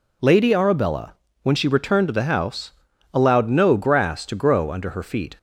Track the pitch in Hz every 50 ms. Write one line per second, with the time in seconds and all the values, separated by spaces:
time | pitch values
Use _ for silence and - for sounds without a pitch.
0 | _ _ _ _ - 131 165 208 220 240 214 180 190 202 196 139 104 87 76 65
1 | 55 - - _ _ _ _ _ _ 135 139 - - 143 135 135 - - 202 196
2 | 196 160 113 107 120 156 160 92 82 104 - - - - _ _ _ _ _ _
3 | _ _ - 131 131 131 123 123 113 110 123 156 196 190 131 101 98 135 143 139
4 | 104 82 78 - - - - 98 120 147 139 95 80 76 78 92 92 92 - 90
5 | 85 - - 113 82 71 - _